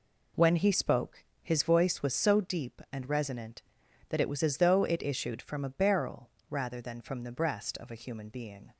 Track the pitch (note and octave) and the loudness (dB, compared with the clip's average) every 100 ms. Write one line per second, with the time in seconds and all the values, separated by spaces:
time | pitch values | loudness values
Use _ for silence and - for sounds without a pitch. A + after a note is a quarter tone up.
0 | _ _ _ - E3 E3+ G3+ - - C3 | _ _ _ 4 4 6 2 2 2 2
1 | - - _ _ - D#3+ - E3+ F3+ - | 0 -10 _ _ -2 0 4 4 4 0
2 | C3+ - G#3+ G#3 F#3 F3+ B2 - - C3+ | 0 2 4 4 2 -4 -6 -10 -10 -8
3 | B2+ D3 C#3 B2 A2+ A2+ _ _ _ _ | -2 -2 -2 -6 -8 -14 _ _ _ _
4 | _ D3+ - D3 D#3 C#3 F3 F#3+ G3 E3 | _ -2 0 0 0 4 4 4 2 0
5 | - C3+ B2 A#2 - D3 C#3 - G3 F#3+ | -2 -4 -4 -6 -8 -6 -6 0 2 2
6 | B2+ - - _ _ D3 B2 B2 A#2+ A#2 | -2 -8 -18 _ _ -6 -4 -6 -8 -10
7 | - B2+ A#2+ B2 D#3+ G#2+ - - A#2+ A#2 | -8 -8 -6 -4 -2 -2 -8 -10 -12 -10
8 | - A2+ G#2+ B2 A2+ G2+ A2+ | -8 -10 -10 -10 -10 -12 -18